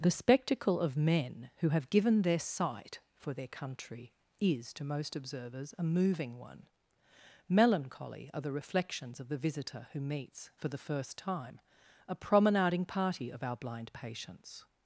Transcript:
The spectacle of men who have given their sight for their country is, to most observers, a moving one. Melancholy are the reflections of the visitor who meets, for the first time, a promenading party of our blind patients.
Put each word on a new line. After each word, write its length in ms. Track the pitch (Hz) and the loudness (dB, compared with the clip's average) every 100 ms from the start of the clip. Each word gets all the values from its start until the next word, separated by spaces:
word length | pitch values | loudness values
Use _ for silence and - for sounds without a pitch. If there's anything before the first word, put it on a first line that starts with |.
The 80 | 165 | 4
spectacle 680 | - - 269 - 262 - 175 | 4 6 6 4 0 2 2
of 180 | 165 131 | 0 2
men 540 | 151 165 127 113 127 _ | 4 2 0 -10 -16 _
who 120 | 160 | 2
have 220 | 160 131 | 2 4
given 320 | 208 220 220 | 4 6 4
their 160 | 175 170 | 4 0
sight 600 | - - 160 110 - - _ | -2 -2 -2 -4 -12 -16 _
for 220 | _ - | _ -8
their 120 | 131 131 | -8 -10
country 640 | - 135 127 - 117 120 _ _ _ | -8 -8 -10 -12 -14 -14 _ _ _
is, 340 | 196 131 117 | 2 2 -4
to 100 | - | -10
most 320 | 143 147 151 | -4 -4 -4
observers, 600 | 151 131 135 123 131 143 - | -8 -8 -10 -10 -10 -10 -2
a 60 | |
moving 560 | 165 170 190 165 131 120 | 2 4 4 2 -4 -8
one. 280 | 123 69 - _ _ _ _ - - - - | -14 -16 -20 _ _ _ _ -20 -20 -20 2
Melancholy 840 | 185 240 185 135 - 127 110 131 | 6 6 4 -2 -10 -10 -10 -8
are 80 | - | -6
the 100 | 143 | -4
reflections 680 | 139 - 185 180 - 127 123 | -6 0 -2 -2 -8 -10 -12
of 100 | 123 | -6
the 80 | 143 | -2
visitor 520 | 156 147 131 117 - | -2 -2 -8 -10 -8
who 80 | 147 | -6
meets, 480 | 139 147 127 - - _ | -4 -4 -8 -16 -20 _
for 120 | 147 | -6
the 100 | 135 | -6
first 400 | - 147 131 - | -4 -4 -4 -8
time, 420 | - 180 123 - _ _ _ - - | -6 -6 -6 -14 _ _ _ -20 -10
a 80 | |
promenading 680 | 185 - 208 208 202 185 180 | -10 6 8 8 6 4 2
party 440 | 180 196 190 180 123 | -2 0 0 -2 -6
of 140 | 117 | -4
our 120 | 131 | -6
blind 380 | 123 127 117 113 | -4 -6 -8 -10
patients. 720 | - 120 113 - 87 - - - _ | -10 -10 -10 -12 -16 -18 -20 -20 _